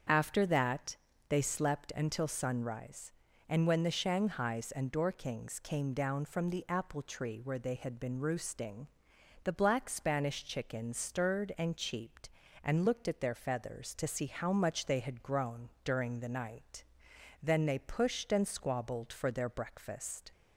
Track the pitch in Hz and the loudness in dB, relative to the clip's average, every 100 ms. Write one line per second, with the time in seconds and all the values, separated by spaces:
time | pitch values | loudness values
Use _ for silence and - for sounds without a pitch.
0 | - 156 151 - 196 151 123 135 - - | 6 4 6 2 4 4 4 0 -6 -12
1 | _ _ _ 147 139 - 151 147 - - | _ _ _ 2 2 2 2 0 -4 -2
2 | 151 - 156 - 131 120 117 113 123 - | -2 0 -2 0 0 0 -2 -6 -10 -14
3 | - _ _ _ - 160 165 165 170 - | -16 _ _ _ 0 4 6 6 4 2
4 | 190 185 208 - 120 113 - - 131 156 | 2 2 2 0 -2 -2 -4 -4 -2 2
5 | 175 - 139 113 117 - - 147 139 131 | 0 0 -6 -6 -8 -12 -4 -2 0 0
6 | 135 139 151 180 175 180 - 180 185 147 | 0 0 -2 0 0 -2 -2 -2 -2 -8
7 | - - 123 110 131 131 127 127 135 117 | -8 -6 -6 -4 -4 -4 -2 -4 -4 -4
8 | 127 127 147 170 - - 113 104 147 _ | -4 -2 0 -2 -4 -6 -8 -8 -14 _
9 | _ - - - - 165 202 247 - - | _ -20 -20 -6 -4 4 4 4 0 -2
10 | 160 147 143 - - - - 113 117 120 | 0 2 2 -2 -6 -6 -4 -6 -4 -4
11 | - - 180 196 202 185 165 165 - 113 | -4 0 2 0 -2 -2 -2 0 -4 -4
12 | 113 - - - - - 143 156 190 233 | -8 -14 -20 -20 -20 -6 2 4 4 2
13 | - - 127 117 - 123 - - 123 - | -2 0 0 0 -2 -2 -4 -10 -10 -4
14 | 156 - 143 - 175 196 175 - - 131 | -4 -2 -4 -2 2 4 4 2 0 0
15 | 120 123 - 139 123 117 120 - - 131 | 0 -8 -2 0 0 -6 -14 -6 0 0
16 | 120 120 123 127 113 117 - - - - | 0 -2 -4 -4 -6 -10 -16 -18 -18 -20
17 | - - - - 147 160 156 135 - - | -20 -20 -20 -6 4 4 4 0 -2 0
18 | 247 - - 202 202 - - 123 113 120 | 2 0 2 2 2 0 -2 -2 -2 -4
19 | 113 - 135 120 123 - 113 - - 104 | -6 -2 -2 0 -2 -2 -8 -8 -10 -8
20 | - - - - _ | -8 -10 -14 -20 _